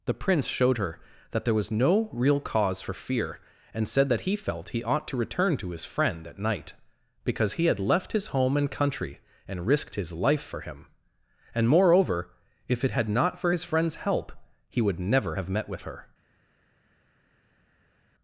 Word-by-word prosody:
The - - 0
prince 180 -8 +1
showed 125 -1 +2
her 95 -6 -4 0.3
that - - -2
there 115 - +3
was 105 0 0
no 175 - +3
real 140 +4 +3
cause 100 -8 0
for 95 - -6
fear, 120 +4 -3 0.3
and 110 -1 -1
said 135 +4 +4
that 120 - +2
he 190 +2 0
felt 210 0 -5
he 115 -2 -3
ought 150 +1 -1
to 130 - -3
return 175 - +1
to 95 -6 -7
his 85 -2 -4
friend 80 0 -1
at 85 - -15
night, 105 -6 -2 0.5
because 105 -2 0
he 170 - 0
had 105 - +3
left 105 - +1
his 215 0 +2
home 135 -1 +1
and 145 -1 +1
country 145 -1 -2 0.3
and 90 0 -6
risked 145 +2 +2
his 90 -4 -3
life 140 - +2
for - - -6
him; - - -12 0.6
and, 115 0 +2
moreover, 170 - +5 0.4
if 125 +1 +1
it - - +1
had 115 -5 0
not 125 +12 +1
for 175 -1 +1
his 175 0 +2
friend's 165 -1 +1
help - - -2 0.4
he 120 - 0
would 100 -4 0
never 105 +4 +1
have 95 -2 -4
met 105 +3 -2
with - - -7
her. - - -12
125 Hz, 190 wpm, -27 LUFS, 100-150 Hz, 0.6 s, moreover